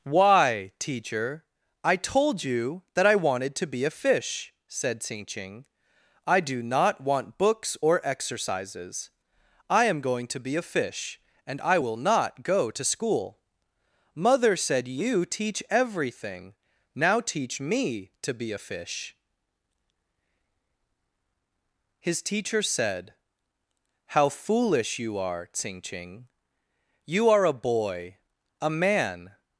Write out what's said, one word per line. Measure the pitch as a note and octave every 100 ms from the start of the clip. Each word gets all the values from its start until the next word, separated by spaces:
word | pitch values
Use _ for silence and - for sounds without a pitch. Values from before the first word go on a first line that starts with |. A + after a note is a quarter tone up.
'Why, | C#3+ D#3+ G3 G3 C#3 A2 F#2+ _
teacher, | - B2 - A2 A#2 D#3 _ _ _ _
I | D#3+
told | F#3 - C4+ D4 G3
you | C3+ A#2+ A#2+ F3+ _
that | -
I | G3
wanted | G#3+ D#3 B2 C3+
to | - E3
be | B2+
a | C#3+
fish," | - C4+ E3 - - - _ _
said | - C3+ A2+
Tsing | - G#2+ G2
Ching. | A2 F#2+ G#2+ C3+ _ _ _ _ _
"I | - F#3
do | D3 B2+
not | A#2 C3 F#3+ G3
want | C3+ C#3 A2+ -
books | G3+ A3 - -
or | D#3 F3 C#3
exercises. | C3+ - A#2+ - F#2+ G2 F#2 F2+ - - _ _ _ _ _ _
I | G3 A#3
am | D#3
going | C3 B2 A#2+
to | C3+
be | B2
a | D3+
fish | E3+ F3+ G2 - - - _ _
and | - C#3
I | D#3+ F#3
will | B2 A2+
not | D#3+ A3 A#2 -
go | B2+ G3 A#2+
to | -
school. | C3 - A3+ C#3+ G2 _ _ _ _ _ _ _ _
Mother | - G3+ C4+ A#3 F3+
said | - C3 B2
you | C3 A3+ G#3+
teach | F3 - G#3+ G3+ -
everything; | A3 B3+ F#3+ C3 - G#2 F2+ F#2+ _ _ _ _
now | B2 E3 A3+
teach | - D#3+ B2+ -
me | C#3+ A#3+ G#3+ A2 F#2+ _
to | -
be | A#2 A2+
a | G2+
fish." | - F2+ F2 - - _ _ _ _ _ _ _ _ _ _ _ _ _ _ _ _ _ _ _ _ _ _ _ _ _ _ _ _ _
His | F3 E3+
teacher | - G#3 G3 A3
said, | - - A2 F#2 F#2 _ _ _ _ _ _ _ _ _ _
How | D3+ C#3+
foolish | - - A3+ A#3+ C#3+ G#2+ -
you | A2+ G2+
are, | F#2 F2 F2
Tsing | - A2 F#2
Ching; | - F#2 F2 G2+ B2 _ _ _ _ _ _ _ -
you | F3+ A3+
are | G#3+ F3+
a | C3
boy, | B2+ A#2 G#2 F2+ F2 F#2+ _ _ _ _
a | D3+
man. | D#3 F#3+ G#3 A2+ F2 F2+ _ _